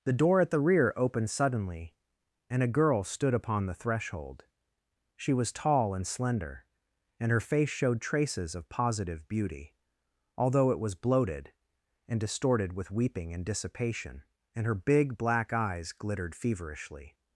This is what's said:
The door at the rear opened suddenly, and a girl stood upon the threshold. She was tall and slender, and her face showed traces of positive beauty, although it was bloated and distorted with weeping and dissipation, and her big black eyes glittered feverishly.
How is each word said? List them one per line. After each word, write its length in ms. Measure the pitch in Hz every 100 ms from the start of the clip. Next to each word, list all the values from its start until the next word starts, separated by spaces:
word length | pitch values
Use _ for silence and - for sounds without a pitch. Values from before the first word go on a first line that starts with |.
The 100 | -
door 280 | 123 160 185
at 80 | 170
the 100 | 156
rear 340 | 147 185 120
opened 340 | - 127 117 110
suddenly, 640 | - 139 120 95 82 82 _ _ _ _ _ _
and 140 | 127
a 140 | 123 120
girl 260 | 156 113
stood 320 | 95 - 139
upon 320 | 120 - 107 95
the 80 |
threshold. 720 | 87 117 113 - 104 69 69 _ _ _ _ _ _ _
She 160 | _ -
was 200 | 127 117
tall 420 | - 151 143 107
and 140 | 95 90
slender, 580 | - 123 120 73 67 _ _ _ _ _ _
and 120 | 117
her 80 | 117
face 300 | - 151 147
showed 320 | - 131 117
traces 540 | - 151 147 - 85
of 140 | 87 -
positive 580 | - 120 107 87 82 78
beauty, 480 | 107 101 71 71 _ _ _ _ _ _
although 360 | - 127 139 131
it 80 | 82
was 160 | 107
bloated 580 | 90 120 127 107 71 69 _ _ _ _ _ -
and 120 | 117
distorted 540 | 107 - 135 120 95
with 160 | 90 92
weeping 420 | 104 127 - 82
and 140 | 87
dissipation, 800 | 87 104 92 - 120 110 71 65 - _ _
and 100 | 117
her 100 | 110
big 440 | 101 - 147 143 117
black 340 | 117 117 110
eyes 380 | 117 107 87 82
glittered 420 | - 104 98 87
feverishly. 840 | - 120 98 80 73 - 73 76 _ _